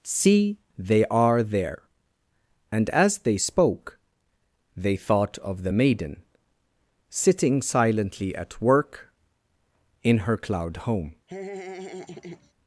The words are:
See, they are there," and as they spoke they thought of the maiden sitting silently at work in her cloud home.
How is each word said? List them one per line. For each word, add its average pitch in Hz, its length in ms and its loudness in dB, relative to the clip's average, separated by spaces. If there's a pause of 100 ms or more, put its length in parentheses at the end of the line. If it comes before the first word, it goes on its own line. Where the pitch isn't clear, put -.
See, 208 560 2 (180)
they 107 280 2
are 117 380 2
there," 98 400 -4 (880)
and 110 180 0
as 196 300 2
they 107 180 0
spoke - 640 0 (760)
they 95 200 0
thought 101 440 0
of 92 240 -8
the 92 80 -2
maiden 101 520 0 (880)
sitting 143 520 2
silently 107 760 0
at - 240 -12
work 131 520 0 (920)
in 117 140 4
her 107 180 0
cloud 85 420 -6
home. 82 380 -4 (1500)